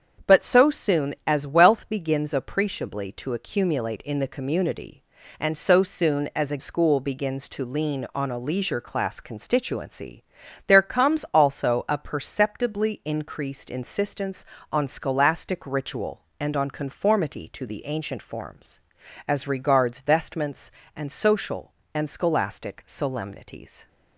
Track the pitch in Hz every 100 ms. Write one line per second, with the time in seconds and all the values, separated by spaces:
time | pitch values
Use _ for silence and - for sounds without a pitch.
0 | _ - - 190 - 247 294 - - 170
1 | 143 - - 151 143 156 180 226 - 214
2 | 160 151 151 139 - - 202 - 110 104
3 | 98 - - 120 - 202 185 143 113 113
4 | - 143 135 - 135 170 170 113 55 -
5 | _ _ - - 156 156 - 185 190 -
6 | 165 143 147 147 143 143 - - 165 139
7 | 139 131 135 135 - - 123 143 156 139
8 | 127 139 139 120 127 185 190 123 - 127
9 | 101 - - 110 - 254 - 113 73 -
10 | 62 58 _ _ - - - 196 190 247
11 | 269 311 - 160 143 - 127 120 - 147
12 | - 147 - - 208 - 240 202 220 208
13 | 151 151 147 - 139 139 - 127 123 -
14 | 202 - 196 190 - - - 151 139 -
15 | 139 131 143 165 - 180 - 135 - 123
16 | 87 - _ _ 147 143 139 - 139 -
17 | 202 214 156 - 80 - 117 110 - 156
18 | 151 123 - 113 76 - - - _ _
19 | - - - 143 143 135 139 135 123 -
20 | - 160 - 170 147 - - - - -
21 | 143 - 214 214 - 95 - _ _ 151
22 | 151 - 175 147 101 - 104 - - -
23 | 139 131 101 - - - - - - _
24 | _